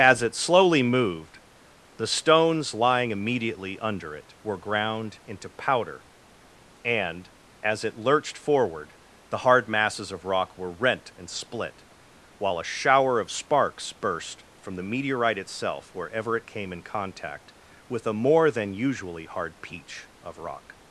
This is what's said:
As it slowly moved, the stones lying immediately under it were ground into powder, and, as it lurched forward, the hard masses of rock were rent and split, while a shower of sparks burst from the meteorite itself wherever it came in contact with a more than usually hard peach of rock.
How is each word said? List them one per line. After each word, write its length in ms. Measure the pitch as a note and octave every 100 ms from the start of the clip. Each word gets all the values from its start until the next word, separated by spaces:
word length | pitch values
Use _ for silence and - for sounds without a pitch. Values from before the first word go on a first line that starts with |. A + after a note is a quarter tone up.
As 220 | C3 A#2+
it 100 | A#2
slowly 480 | - - F3+ F#3+ D#3
moved, 560 | B2 B2+ A2+ E2 D#2 - - - - - - -
the 100 | A2+
stones 680 | - - D#3+ E3 D#3+ C#3
lying 380 | A2 A#2+ B2 B2
immediately 680 | G2+ G#2 B2 A2+ F#2+ F#2+ G2
under 380 | A2 G2 E2
it 180 | D2+ - -
were 160 | A2 F#2+
ground 640 | F#2 G#2+ G#2+ A2 A2 - -
into 200 | G2 F2+
powder, 580 | - - C3 F2+ C#2 - - - - - - - -
and, 460 | A#2+ A2+ F2+ E2 F2+ - - -
as 220 | G#2+ G#2+
it 120 | A2
lurched 400 | A2+ A2+ D3+ -
forward, 600 | - - C#3+ G#2+ D#2+ D2+ - - - -
the 160 | G#2+
hard 240 | B2+ B2+ A2
masses 420 | A2 G#2+ - G2+
of 140 | F#2
rock 320 | F2+ F#2+ F2+ -
were 140 | F#2
rent 400 | F2 B2+ G2 -
and 140 | - F2
split, 540 | - - A#2 F2 - - - - - - -
while 200 | G2 E2+
a 120 | E2
shower 480 | - C#3+ C3+ C3 A#2+
of 100 | F#2
sparks 640 | - - D3 F#2+ - -
burst 520 | - G#2+ E2 - - - -
from 160 | -
the 140 | F#2 F#2+
meteorite 480 | B2 C#3 C3 A#2 G2+
itself 560 | F#2+ - G#2 C#2+ -
wherever 420 | G2 E2 A2 A2+
it 120 | A2+ -
came 260 | A2 F#2+
in 80 | E2+
contact 720 | - G#2+ F#2+ - D#2 D2 - - - - -
with 200 | A#2 A2+
a 60 |
more 360 | G#2+ B2+ D#3+ D#3
than 240 | A#2+ G2+
usually 520 | G2 C3+ A#2+ F#2+ E2
hard 360 | E2 - E2+ D#2+
peach 480 | - E2+ - - - -
of 160 | F2 E2
rock. 380 | E2 C#2 - - -